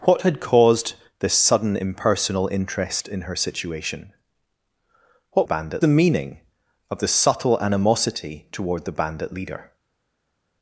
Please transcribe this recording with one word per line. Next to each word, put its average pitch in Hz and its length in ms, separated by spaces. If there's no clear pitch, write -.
What 180 200
had 170 160
caused 117 560
this - 160
sudden 104 420
impersonal 95 720
interest 95 600
in 98 140
her 87 140
situation? - 760
What - 140
bandit 160 420
the 165 80
meaning 147 520
of 104 80
the 101 80
subtle - 560
animosity 101 880
toward 87 340
the 92 60
bandit 80 420
leader? - 380